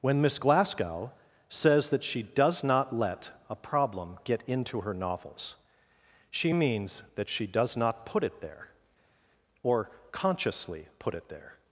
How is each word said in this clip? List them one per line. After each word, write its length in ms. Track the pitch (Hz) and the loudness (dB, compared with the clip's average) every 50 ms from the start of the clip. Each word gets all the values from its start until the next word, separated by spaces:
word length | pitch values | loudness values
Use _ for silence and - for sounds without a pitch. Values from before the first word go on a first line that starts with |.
When 180 | - 131 139 139 | 2 2 4 4
Miss 200 | 151 139 - | 4 2 2
Glasgow 720 | - 127 139 147 175 202 196 - - 98 85 80 85 101 127 - _ _ _ _ _ _ _ | 2 4 4 6 6 4 0 -2 -4 -4 -4 -4 -8 -8 -10 -12 _ _ _ _ _ _ _
says 420 | - - - 156 143 147 135 - | -10 4 6 6 6 6 4 2
that 140 | 147 131 - | -2 -2 -2
she 180 | - - 123 | -4 -6 -6
does 400 | 107 98 - 139 139 160 170 - | -6 -2 2 4 4 4 2 0
not 320 | - 135 131 131 135 131 123 | 0 2 2 2 2 0 0
let 360 | 117 110 95 87 - - - - - _ - | 0 0 -2 -2 -6 -12 -20 -20 -20 _ -12
a 80 | 110 | -12
problem 640 | - - - - 143 139 120 98 95 87 85 90 - | -12 -8 -2 0 2 2 0 -2 -8 -8 -10 -12 -12
get 220 | - - 120 110 - | -2 -2 -2 -2 0
into 360 | - 127 131 123 - - 113 | -4 -2 -2 -2 -4 -6 -6
her 120 | 92 107 98 | -4 -4 -4
novels, 640 | 92 92 90 90 87 - 71 - - - - - _ _ _ _ _ _ _ _ _ _ _ _ _ _ _ | -4 -2 -4 -4 -4 -8 -14 -14 -12 -12 -12 -14 _ _ _ _ _ _ _ _ _ _ _ _ _ _ _
she 220 | - - - 165 | -6 -2 0 2
means 500 | 165 175 160 131 117 104 101 95 - - - - _ | 2 4 4 2 2 0 -2 -6 -10 -12 -16 -12 _
that 140 | - 104 - | -6 -6 -4
she 180 | - - 113 | -4 -6 -6
does 280 | 95 90 110 120 120 - | 0 0 0 0 0 0
not 300 | 120 117 113 113 - - | 0 0 0 0 -2 -12
put 180 | - - 214 151 | -4 -2 -2 -2
it 180 | - - - | -2 -6 -8
there, 280 | - 78 73 - - - _ _ _ _ _ _ _ _ _ _ _ _ _ _ _ _ _ _ - | -14 -14 -14 -16 -20 -20 _ _ _ _ _ _ _ _ _ _ _ _ _ _ _ _ _ _ 0
or 260 | 123 123 113 101 - - - - - | 2 2 2 0 -2 -10 -20 -20 -14
consciously 800 | - - - 190 180 - - 110 - - - - 85 80 78 - _ _ | -8 0 0 0 0 2 -2 -2 -2 -4 -8 -10 -10 -12 -14 -18 _ _
put 160 | - 120 - | -6 -6 -6
it 140 | 85 - - | -6 -12 -14
there. 300 | 78 71 - - - _ _ _ | -18 -16 -16 -20 -20 _ _ _